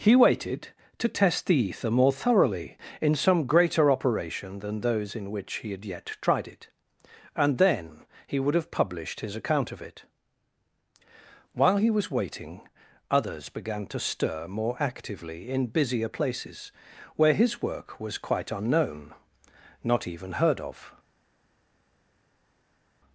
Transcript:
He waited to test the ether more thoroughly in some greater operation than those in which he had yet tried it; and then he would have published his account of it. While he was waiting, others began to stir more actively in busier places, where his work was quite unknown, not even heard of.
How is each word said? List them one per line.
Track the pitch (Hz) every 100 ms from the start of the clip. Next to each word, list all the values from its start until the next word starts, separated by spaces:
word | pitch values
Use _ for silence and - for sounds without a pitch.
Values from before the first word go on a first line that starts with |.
He | 208
waited | 254 220 - 92 139 - _ _ _
to | 233
test | - 190 -
the | -
ether | 147 98 - 113
more | 120 131
thoroughly | 135 240 226 135 92 78 - - -
in | 156
some | 151 - 180
greater | 127 160 175 - 147
operation | 127 131 107 85 - 95 98
than | 104 107
those | 120 110 104
in | 110 98
which | 104 - -
he | 107
had | 95
yet | 101 87 - -
tried | - 135 -
it; | - - _ _ _ - - -
and | - 147 127
then | 185 113 82 - - -
he | - 139
would | 135
have | 160 156
published | - 110 90 80 -
his | 107 104
account | - 151 123
of | 95
it. | - - _ _ _ _ _ _ _ _ _ _ _ - - - _
While | 117 147 202
he | 226
was | 214 -
waiting, | 127 95 - 78 92 - _ _ _ _
others | 139 107 80 -
began | 117 98 104 101
to | 123
stir | - - 113 80 85
more | 104 113 123
actively | 139 - - 98 82 82 110
in | 131 123 156
busier | 131 120 110
places, | - 143 120 - 85 - _ - - - -
where | 156
his | 143 233 -
work | 107 80 - -
was | 110 -
quite | - 101 -
unknown, | 98 110 160 139 76 73 - _ _ _ - - _
not | 117 120 -
even | 85 95 104
heard | 165 135
of. | 71 - - - _ _ _ _ _ _ _ _ _ _ _ _ _ _ _ _ _ _ _ _ _